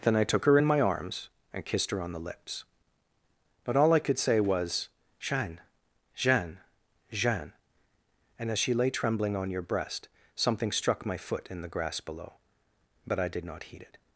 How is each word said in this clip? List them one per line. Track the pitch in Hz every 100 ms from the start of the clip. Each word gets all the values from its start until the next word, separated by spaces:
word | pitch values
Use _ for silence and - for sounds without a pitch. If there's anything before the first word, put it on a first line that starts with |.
Then | 120
I | 110
took | 107 -
her | 147 143
in |
my | 151 151
arms | 107 78 90 - - _ _
and | 95 -
kissed | 104 -
her | 98
on | 87
the | 85
lips, | 82 - - - - _ _ _ _ _ _ _ _ _
but | - 127
all | 156
I | 160
could | 151 127
say | - 110
was: | 98 92 87 - - _ _ _
"Jeanne, | - 139 98 82 - _ _ _ _
Jeanne, | - 127 127 85 78 _ _ _ _ _
Jeanne." | 104 120 101 76 _ _ _ _ _ _ _ _ -
And | 117
as | 107
she | -
lay | 117 127
trembling | - 120 110 107 98
on | 95
your | 92
breast, | 87 101 82 - - _ _ -
something | - 113 107
struck | - - -
my | 107 90
foot | - - -
in | 90
the | 85
grass | 90 80 -
below, | - 78 87 - _ _ _ _ _ _ -
but | 95
I | 90
did | 87
not | 85 78
heed | - 85
it. | - - _